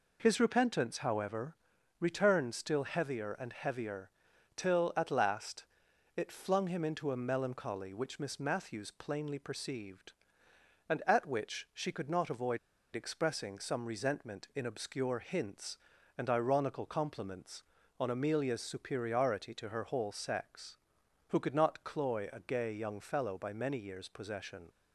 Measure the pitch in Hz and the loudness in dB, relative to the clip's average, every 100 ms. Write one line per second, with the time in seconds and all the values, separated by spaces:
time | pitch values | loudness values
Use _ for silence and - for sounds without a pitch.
0 | _ _ 226 208 226 240 247 - 117 - | _ _ 4 6 6 6 4 4 0 0
1 | 131 107 104 110 135 - _ _ _ _ | 0 2 0 -2 -4 -8 _ _ _ _
2 | 170 - 202 185 123 - - 147 135 175 | -2 6 6 6 2 -4 0 0 2 -2
3 | 147 123 104 101 123 - 143 127 110 98 | 0 -2 -4 -4 -8 -4 -4 -2 -4 -6
4 | 95 _ _ _ _ - 185 175 170 - | -10 _ _ _ _ -2 4 4 4 2
5 | 165 135 104 104 - - - _ _ _ | 2 4 4 2 -6 -12 -16 _ _ _
6 | _ - 165 - - 190 185 180 156 156 | _ -6 -6 -6 2 2 2 0 -2 -2
7 | 151 127 123 131 131 123 127 98 95 98 | -2 0 0 0 0 -4 -4 -4 -6 -4
8 | 135 - 143 - 143 185 - 110 104 _ | -6 -4 -6 -2 0 -2 -2 -8 -8 _
9 | - 147 151 139 - 139 - 127 98 92 | -4 -4 -2 -6 -6 -6 -6 -6 -8 -14
10 | - _ _ _ _ - - _ - 156 | -20 _ _ _ _ -20 -20 _ -2 2
11 | - 226 160 117 104 - - - 180 170 | 6 4 4 -2 -2 -8 -10 -6 -4 -4
12 | 139 175 156 120 123 117 _ _ _ 117 | 0 0 0 -2 0 -2 _ _ _ -8
13 | - - 160 - 104 98 - 131 117 107 | -6 0 0 0 -6 -8 -4 -2 -2 0
14 | 131 143 117 98 - 143 123 107 - 139 | 0 0 -6 -10 -8 -4 -4 -6 -6 -2
15 | 127 123 - 185 104 - - - _ - | 0 0 -2 -2 -2 -6 -10 -12 _ -20
16 | - - 123 120 120 139 135 127 101 165 | -14 -4 2 4 6 4 4 -4 -2 0
17 | 151 - 98 92 - - _ _ _ _ | 0 -2 -6 -8 -12 -18 _ _ _ _
18 | 127 123 147 156 135 117 - 131 - 135 | -2 2 2 2 2 0 -4 -8 -4 -2
19 | 117 117 131 101 - 113 110 113 104 135 | 0 4 4 2 -4 -10 -6 -4 -2 -2
20 | 104 - - 104 - - - - _ _ | -2 -4 -4 -4 -4 -16 -18 -18 _ _
21 | _ _ _ 170 160 139 156 - - 156 | _ _ _ 0 2 4 4 4 -8 -2
22 | 135 110 101 120 - 127 117 107 110 104 | 0 0 -4 -8 -2 0 0 -2 -4 -6
23 | - 147 117 95 104 104 127 135 98 92 | -4 -2 -2 -4 -6 -4 -2 -2 -6 -10
24 | - - 101 101 - 98 85 _ _ | -12 -12 -6 -6 -8 -14 -16 _ _